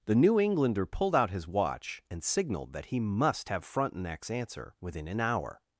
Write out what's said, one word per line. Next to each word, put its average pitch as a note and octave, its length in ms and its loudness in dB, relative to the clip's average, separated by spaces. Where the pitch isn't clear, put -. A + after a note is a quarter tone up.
The G#2+ 100 2
New G3 240 8
Englander C#3 480 2
pulled F#3+ 280 -2
out A#2+ 160 4
his F2+ 160 -4
watch E2+ 640 -2
and E2+ 140 -8
signaled F2+ 480 -2
that D2+ 140 -8
he B2+ 140 -2
must A2+ 500 0
have F#2 180 -4
Frontenac's F#2 640 -4
answer A2+ 520 -8
within D#2+ 260 -6
an G#2 140 -2
hour. A2+ 400 -2